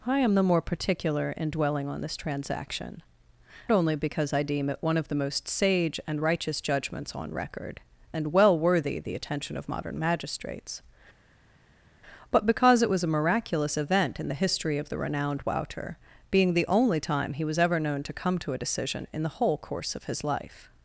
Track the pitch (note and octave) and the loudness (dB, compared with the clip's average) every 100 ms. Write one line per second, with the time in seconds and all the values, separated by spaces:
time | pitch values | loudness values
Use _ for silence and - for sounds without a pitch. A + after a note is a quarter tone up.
0 | A#3+ C#4 B3 G3 F#3+ E3+ - E3+ - F3 | 0 2 4 4 4 4 2 -4 -2 0
1 | D#3+ D3 C#3+ - D#3 D#3 D3 D3 C#3 C#3+ | 0 0 -2 -2 -4 0 0 0 -4 -6
2 | D#3 - D#3+ C#3 C#3 - D3 - - - | -6 -6 -6 -6 -4 -6 -6 -8 -8 -12
3 | - _ _ _ - - - G#3 E3 D3+ | -18 _ _ _ -20 -18 2 4 4 2
4 | D3+ - D3 C#3+ C#3+ C#3+ C#3 C#3 D#3+ D#3+ | -2 -2 0 0 0 0 -2 -2 0 0
5 | D3+ D3 C#3 - - - G3 F#3 E3 - | 0 -2 -2 -4 -6 0 2 2 0 -4
6 | - D3+ D#3 E3+ - D3 - C#3 - - | -6 -2 0 0 -2 -4 -2 -2 -2 -8
7 | - - - - - - - - - - | -8 -8 -6 -6 -8 -8 -10 -12 -18 -20
8 | - D#3+ D3 F3 G#3 E3 E3 F3+ C#3+ - | -10 -6 2 6 8 6 4 4 2 -4
9 | - - - D3 - - - - - D3 | -4 -6 -4 -6 -4 -8 -4 -6 -4 -2
10 | D#3+ E3+ - - - - - - - - | 0 -2 -4 -10 -8 -10 -10 -14 -16 -20
11 | - - _ _ _ _ _ _ _ _ | -20 -20 _ _ _ _ _ _ _ _
12 | - - - - G#3+ A3+ B3+ A#3+ A#3 F#3 | -20 -20 2 2 4 4 6 6 4 2
13 | E3 D#3 D#3 A3 - D#3+ D3 D#3 D3 F#3+ | 2 2 2 0 0 -2 0 -2 2 2
14 | C#3+ - D#3 C#3+ F#3+ - D#3+ C#3+ D3+ - | 2 -2 -6 0 0 0 -2 -2 -4 -4
15 | C#3+ D3 C#3+ C#3+ - C3+ D3+ - - - | -2 -2 -2 -2 -2 -2 -4 -8 -10 -12
16 | - - - F#3+ F3+ E3+ - G#3 B3+ D#3 | -18 -20 0 4 4 4 4 4 4 2
17 | - C#3+ - C3 D#3 D#3 E3+ E3+ D3+ C#3+ | 0 -2 -2 -2 -2 2 2 2 0 -2
18 | D3 D3 F#3 F3+ - B2+ - - B2+ - | -6 -4 -2 -2 -4 -6 -4 -4 -4 -6
19 | - D#3 D#3 - A3+ D3+ - - - - | -6 -4 -4 0 0 0 -4 -8 -6 -8
20 | - - D3 - - - - - | -8 -6 -4 -4 -6 -18 -20 -20